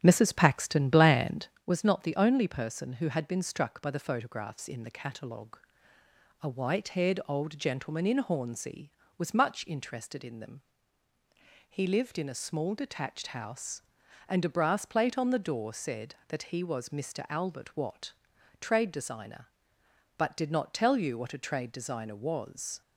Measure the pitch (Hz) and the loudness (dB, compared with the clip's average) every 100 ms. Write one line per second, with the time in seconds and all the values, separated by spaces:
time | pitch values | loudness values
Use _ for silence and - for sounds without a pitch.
0 | - - 220 - 156 - - 151 139 156 | 10 8 4 8 6 6 -2 2 6 10
1 | 160 127 - - - _ - 175 214 185 | 10 8 2 -4 -10 _ -2 2 2 2
2 | 170 170 214 262 202 - 113 - 123 123 | 0 2 4 4 0 -2 -6 -6 -10 -4
3 | 160 160 151 185 175 - 127 - 147 139 | -2 -2 -2 -4 -4 -2 -4 -2 -6 -4
4 | - 123 113 113 104 - - 127 113 - | -4 -4 -4 -8 -10 -10 -10 -10 -10 -8
5 | 143 - 131 113 110 - _ _ _ _ | -10 -8 -10 -10 -14 -20 _ _ _ _
6 | _ _ _ _ 151 127 127 190 - 185 | _ _ _ _ -6 -2 0 0 -2 0
7 | 180 190 - 143 156 151 147 131 - 160 | 2 2 -2 -2 -2 -2 -2 -2 -4 0
8 | 185 262 - 156 120 117 - - 147 _ | 2 0 0 -2 -2 -6 -10 -12 -16 _
9 | _ - 170 220 277 - - 147 - 117 | _ -8 0 2 2 0 -6 -6 -6 -10
10 | - 139 127 117 110 131 _ _ _ _ | -10 -10 -10 -12 -14 -16 _ _ _ _
11 | _ _ _ _ - - _ - 185 202 | _ _ _ _ -20 -20 _ -2 2 2
12 | 254 - 143 123 - 160 165 214 277 - | 0 -4 -6 -6 -6 -2 -2 -4 -6 -6
13 | 139 - - 123 110 123 - - _ _ | -6 -6 -10 -8 -10 -10 -10 -12 _ _
14 | _ - - 190 175 175 156 202 - 220 | _ -20 -2 0 2 2 2 2 0 2
15 | 240 262 247 254 185 127 110 - - 110 | 2 2 2 2 0 -4 -4 -6 -6 -6
16 | 117 - _ 156 - 170 180 135 - 147 | -10 -16 _ -8 -4 -6 -2 -4 -4 -6
17 | 135 - - 151 185 156 - - 123 - | -6 -10 -6 -4 -4 -6 -10 -6 -6 -6
18 | - _ _ _ _ _ - 220 220 151 | -18 _ _ _ _ _ 0 2 2 -4
19 | - 113 107 - - _ _ _ _ _ | -8 -8 -10 -14 -18 _ _ _ _ _
20 | _ - 160 - 151 156 - - 233 269 | _ -2 -2 0 0 0 -2 2 4 4
21 | 156 117 127 139 - 139 123 131 120 120 | 0 -2 -6 -8 -4 -4 -4 -8 -6 -6
22 | 110 104 135 160 107 - - - _ | -6 -6 -4 -4 -6 -10 -10 -10 _